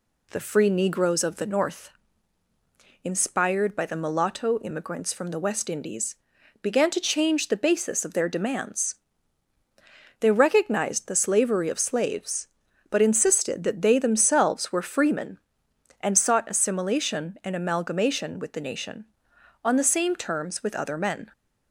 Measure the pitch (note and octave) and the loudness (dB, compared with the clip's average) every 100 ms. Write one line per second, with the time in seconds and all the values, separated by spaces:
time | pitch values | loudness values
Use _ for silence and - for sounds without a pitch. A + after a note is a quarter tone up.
0 | _ _ _ - - G#3+ G#3 F3+ F#3+ F3 | _ _ _ -10 0 4 4 4 0 2
1 | F3+ F3 E3 - A#3 G3+ F3 - - _ | 0 2 -2 -4 -4 -2 -2 -6 -20 _
2 | _ _ _ _ _ _ _ _ _ _ | _ _ _ _ _ _ _ _ _ _
3 | F3 F#3 - - F#3 F#3+ G3+ G3+ E3 E3 | -6 -2 0 2 2 2 0 -2 -4 -4
4 | D#3+ D#3+ F3+ - A#3 A#3 - D#3+ - E3+ | -2 0 0 0 -2 -2 -2 -8 -8 -8
5 | F3 - F3 E3 G3 G#3+ - D#3 - A2 | -6 -6 -6 -4 -4 -4 -6 -6 -8 -6
6 | - - _ _ _ _ G3+ A#3+ D#4+ F4 | -8 -8 _ _ _ _ 0 2 2 2
7 | - D4+ D#4+ D4+ - G3+ D#4 E4+ - - | -2 0 2 2 0 0 2 2 0 -4
8 | D#3+ F3 E3+ E3+ A3+ C4 - - - - | -2 -2 0 0 -2 -4 -6 -6 -6 -6
9 | _ _ _ _ _ _ _ _ - - | _ _ _ _ _ _ _ _ -20 -20
10 | - _ A3 G#3+ D4+ G#4+ - F#3+ D3+ - | -20 _ 2 6 6 6 4 -2 0 -4
11 | - F#3 - G3+ B3 G3 D#3+ - - A#3+ | -4 -2 2 2 4 0 0 -2 -2 0
12 | G#3+ - - - - _ _ _ _ G#3 | -2 -4 -6 -8 -10 _ _ _ _ 2
13 | A3 A3 F#4+ F#4 - - F3 D#3+ G#3 B3+ | 4 4 4 2 0 -2 -4 0 4 4
14 | B3+ A3 - D4 F3 - - F3+ - - | 4 2 4 4 4 0 -4 -4 -2 2
15 | D4 - - F#3 _ _ _ _ _ _ | 2 2 -6 -14 _ _ _ _ _ _
16 | G3+ G3 - A#3 A3+ - - F#3 F#3 C4+ | 2 2 4 2 2 -2 0 0 -2 -2
17 | - D#3 E3 G3 G3 F#3 F3 E3+ E3+ E3+ | -2 -4 -6 -8 -6 -4 -2 -2 -2 0
18 | C4 - D#3+ E3+ - D#3+ C#3+ - - - | 0 0 -6 -8 -8 -8 -8 -8 -10 -12
19 | G#3+ _ _ _ - _ A3+ C4 C4+ E4+ | -16 _ _ _ -20 _ 0 2 2 0
20 | F4 F4 - D#3+ E3 - G#3 - C#3+ D3+ | 0 -2 -4 -4 -6 -6 -6 -4 -6 -4
21 | G3 E3 - _ _ _ _ | -4 -4 -12 _ _ _ _